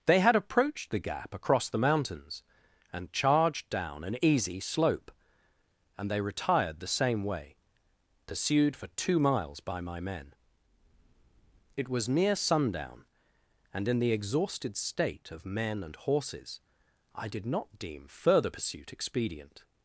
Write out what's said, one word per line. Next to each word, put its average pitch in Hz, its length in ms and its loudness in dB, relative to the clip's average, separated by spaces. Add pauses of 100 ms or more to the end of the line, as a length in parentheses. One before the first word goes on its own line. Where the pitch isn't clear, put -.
They 190 120 8
had 220 160 6
approached - 560 0
the 104 100 0
Gap 76 340 -6
across - 360 2
the - 80 -2
mountains 117 640 0 (500)
and 90 200 -8
charged 151 580 2
down 78 340 -4
an 101 180 -4
easy 101 380 4
slope, 147 520 0 (840)
and 98 140 -6
they 104 100 0
retired 101 600 0
the 92 60 -10
same 117 380 0
way, 80 320 -6 (720)
pursued 147 500 2
for - 120 -12
two - 300 0
miles 110 420 2
by 92 200 -4
my 87 180 -6
men. 85 360 -8 (1400)
It 127 140 -4
was 123 200 -2
near 185 260 2
sundown, 82 680 0 (680)
and 101 160 -2
in 123 100 2
the 120 140 4
exhausted 110 640 -2
state - 540 -4
of 82 140 -14
men 107 380 -2
and 80 140 -10
horses, - 640 -4 (540)
I 107 120 -8
did 104 180 -8
not 131 340 -4
deem 73 300 -10
further 165 420 4
pursuit - 440 -10
expedient. 87 720 -6 (200)